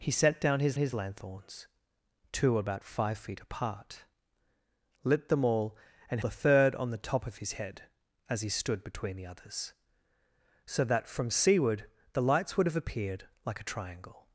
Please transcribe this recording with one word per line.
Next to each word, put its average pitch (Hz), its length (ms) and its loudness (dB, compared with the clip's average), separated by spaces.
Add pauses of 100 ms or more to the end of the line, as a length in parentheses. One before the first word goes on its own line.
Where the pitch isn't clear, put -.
He - 80 -2
set 151 320 2
down 139 200 2
his 139 180 2
his 135 180 0
lanthorns, 98 720 -8 (640)
two 123 260 4
about 101 260 -2
five 107 360 -2
feet - 200 -10
apart, - 640 -8 (1000)
lit 147 260 2
them 143 160 4
all, 110 320 2 (320)
and 123 120 -2
the 117 100 -2
third 139 460 6
on 127 140 -2
the 113 80 -4
top - 280 -2
of 113 120 -10
his - 160 -8
head - 300 -10 (440)
as 110 140 -4
he 107 80 -4
stood 104 340 -2
between 98 320 -6
the 92 80 -10
others, - 480 -12 (920)
so - 180 0
that 117 240 0
from 120 220 -4
seaward 127 560 4 (260)
the 135 80 0
lights 139 380 2
would 185 80 4
have 160 100 0
appeared 101 500 -4 (200)
like 107 120 -4
a - 60 -14
triangle. 90 600 -10 (100)